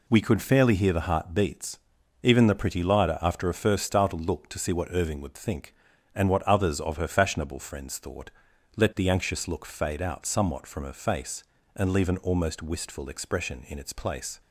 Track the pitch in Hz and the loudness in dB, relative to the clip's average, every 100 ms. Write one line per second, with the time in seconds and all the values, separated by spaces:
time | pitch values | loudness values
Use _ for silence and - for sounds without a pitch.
0 | _ 113 - 104 - 135 127 95 98 82 | _ 4 6 2 4 4 6 4 2 2
1 | 85 82 - 85 95 - - - _ _ | 0 -2 0 0 0 -2 -14 -14 _ _
2 | _ _ 127 120 113 101 98 87 87 104 | _ _ 4 6 6 4 -2 -2 2 4
3 | 85 78 85 - 90 - 110 98 - 104 | 4 2 -2 0 -4 0 0 0 0 2
4 | 98 85 82 85 _ - - 87 - 90 | 2 0 -4 -4 _ -8 -4 -2 -2 -2
5 | 82 73 71 - - 80 - _ _ _ | -2 -4 -10 -8 -6 -6 -10 _ _ _
6 | _ - 98 95 - 101 92 76 80 78 | _ 0 2 2 4 4 4 0 -4 -4
7 | 80 - - - 73 67 - 73 67 - | 0 2 2 0 -6 -8 -12 -12 -12 -12
8 | - 64 - _ _ _ _ - 107 - | -12 -14 -16 _ _ _ _ 0 0 2
9 | 92 92 - - - 80 - - 78 76 | 2 2 0 -6 -6 -8 -10 -4 -4 -2
10 | 90 73 - - 98 67 - - 69 - | -6 -6 -4 0 0 -2 -8 -10 -10 -6
11 | - 80 - - _ _ _ - 95 95 | -4 -4 -6 -14 _ _ _ -2 0 2
12 | 90 90 92 90 80 - 80 85 - - | 2 0 0 0 0 -4 -8 -8 -8 -10
13 | 67 - - 92 - 64 65 73 67 - | -12 -12 -6 -4 -4 -10 -12 -12 -12 -8
14 | 104 67 - - _ | -6 -6 -10 -14 _